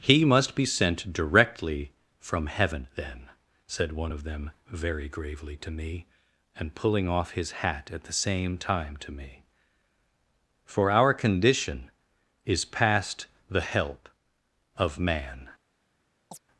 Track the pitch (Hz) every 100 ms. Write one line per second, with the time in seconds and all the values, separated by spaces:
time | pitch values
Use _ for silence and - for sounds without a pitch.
0 | - 147 156 127 139 - 131 - 90 85
1 | 98 85 78 98 117 - 82 73 71 _
2 | _ _ - 85 76 - 95 76 65 -
3 | 78 62 - _ _ _ _ - 82 78
4 | 80 76 78 76 73 - _ 82 82 76
5 | 71 - 73 76 76 73 - 80 80 85
6 | - _ _ _ _ - 80 - 110 107
7 | 92 87 90 - 82 - 92 78 - 85
8 | - - 104 92 90 90 - 92 76 73
9 | - 71 69 - _ _ _ _ _ _
10 | _ _ _ _ _ _ _ - 98 107
11 | 131 135 117 92 110 131 - 67 64 _
12 | _ _ _ _ - 87 - - 113 104
13 | 92 - - _ _ 92 - 98 73 67
14 | - _ _ _ _ _ _ - 90 82
15 | 87 80 69 65 64 - _ _ _ _
16 | _ _ _ - _